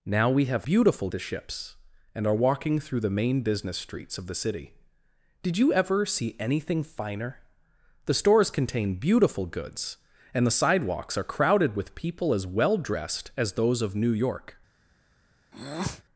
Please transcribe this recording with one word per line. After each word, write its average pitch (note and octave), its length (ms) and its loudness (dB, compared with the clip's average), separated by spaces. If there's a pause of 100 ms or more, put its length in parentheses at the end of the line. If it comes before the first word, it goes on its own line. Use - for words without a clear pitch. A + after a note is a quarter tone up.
Now A2 260 2
we C#3 140 4
have B2 220 -2
beautiful F3 460 4
the F#2+ 80 -4
ships, - 560 -10 (400)
and G#2+ 100 -4
are G#2+ 120 2
walking C#3+ 420 2
through B2+ 220 -2
the G#2 100 0
main A#2+ 300 0
business G2+ 360 -2
streets - 400 -12
of F2+ 120 -10
the F2+ 60 -8
city. F2 400 -6 (680)
Did F3+ 160 -2
you C#4 140 4
ever F#3+ 340 2
see - 320 -4
anything D3+ 460 0
finer? G#2+ 560 -8 (640)
The C#3 100 2
stores G#3 340 6
contain G#2 520 -2
beautiful F3+ 440 4
goods, - 520 -8 (360)
and B2 140 2
the A2+ 60 2
sidewalks C#3 640 0
are G2 80 -2
crowded D3+ 500 2
with - 220 -6
people E3 360 -2
as F#2+ 140 0
well B2 300 2
dressed F2 600 -6
as A2+ 180 -2
those A#2 280 2
of G2+ 140 -4
New A#2 160 2
York. A2 440 -4 (1600)